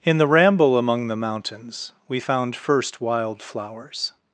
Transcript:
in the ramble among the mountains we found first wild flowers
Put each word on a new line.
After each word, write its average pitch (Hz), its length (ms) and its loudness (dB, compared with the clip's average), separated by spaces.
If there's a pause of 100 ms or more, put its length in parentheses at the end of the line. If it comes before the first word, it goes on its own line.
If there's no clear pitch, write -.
in 160 140 2
the 156 80 6
ramble 156 540 6
among 120 300 0
the 110 60 -4
mountains 110 760 -8 (160)
we 127 120 -6
found 123 380 -4
first - 460 -2
wild 113 400 -4
flowers - 720 -12 (200)